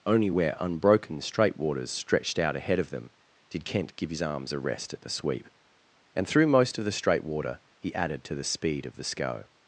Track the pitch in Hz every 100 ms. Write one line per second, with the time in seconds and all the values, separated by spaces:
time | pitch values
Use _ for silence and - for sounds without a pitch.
0 | 101 110 104 87 80 - 90 82 98 107
1 | - 76 - - 107 - 76 69 64 -
2 | - - - - 80 69 - 90 78 65
3 | 60 _ _ _ _ 85 - 104 - -
4 | 80 80 82 71 67 71 67 58 - -
5 | - - 76 62 - _ _ _ _ _
6 | _ - 95 151 156 135 123 - 104 -
7 | - 85 78 76 67 64 _ _ 92 92
8 | 82 73 - 71 69 - 82 73 65 -
9 | 69 - 67 57 - _